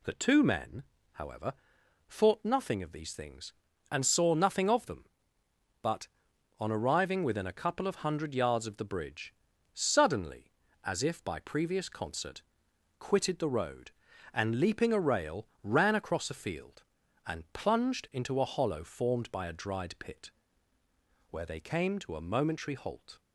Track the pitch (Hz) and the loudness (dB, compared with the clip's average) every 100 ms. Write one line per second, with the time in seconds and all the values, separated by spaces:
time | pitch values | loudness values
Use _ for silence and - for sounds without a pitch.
0 | - - - 294 240 85 60 - - _ | -8 0 6 6 6 2 -2 -12 -14 _
1 | _ - 73 62 78 - _ _ _ _ | _ -10 -10 -6 -8 -8 _ _ _ _
2 | _ - 214 208 208 262 - 104 85 80 | _ 4 6 6 0 0 0 -4 -4 -10
3 | 80 - 76 65 - _ _ _ _ 143 | -10 -10 -12 -12 -18 _ _ _ _ 0
4 | 131 - 170 160 190 - 190 233 - 69 | 2 4 6 6 4 2 2 2 0 -12
5 | - _ _ _ _ _ _ _ 110 104 | -14 _ _ _ _ _ _ _ -2 -2
6 | - _ _ _ _ _ 110 110 120 160 | -6 _ _ _ _ _ -2 2 4 4
7 | 185 190 151 104 92 - 170 170 190 180 | 2 0 0 0 -4 -2 -4 -2 -6 -2
8 | 151 151 151 127 123 117 110 101 104 95 | -2 -2 -2 2 4 2 -2 -8 -4 -4
9 | 71 - - _ _ _ _ - - - | -6 -10 -14 _ _ _ _ -4 2 6
10 | 277 120 80 62 _ _ _ _ - 95 | 6 4 -4 -12 _ _ _ _ -6 -2
11 | 143 170 - 80 - 147 165 185 - - | -2 -2 -6 -6 -4 -2 -2 -2 -6 -8
12 | 78 - 71 67 _ _ _ _ _ _ | -8 -6 -10 -12 _ _ _ _ _ _
13 | - 202 - 175 156 117 80 65 64 _ | 0 2 2 -2 0 0 -2 -6 -20 _
14 | _ - - 120 110 117 190 214 233 214 | _ -20 -6 0 2 4 2 2 2 2
15 | 156 110 78 87 - _ 98 123 202 214 | 2 2 0 -8 -10 _ 2 4 4 2
16 | - 165 - - 107 76 62 - _ _ | 0 -2 -2 -6 -6 -6 -10 -20 _ _
17 | _ _ - 82 78 - 202 226 254 254 | _ _ -8 -8 -10 -2 2 2 0 -4
18 | - 131 123 135 127 - 123 78 87 - | -6 -6 -2 -2 0 0 0 -2 -10 -2
19 | 123 123 113 95 87 85 101 95 87 - | 0 0 -2 -6 -6 -6 -6 -4 -6 -10
20 | - - - _ _ _ _ _ _ _ | -14 -14 -18 _ _ _ _ _ _ _
21 | _ _ _ 80 82 80 - 165 180 202 | _ _ _ -8 -6 -8 -4 -2 -2 -4
22 | - 78 85 117 156 160 - 135 - 64 | -6 -8 -2 0 0 -2 -6 -8 -8 -10
23 | - - _ | -18 -20 _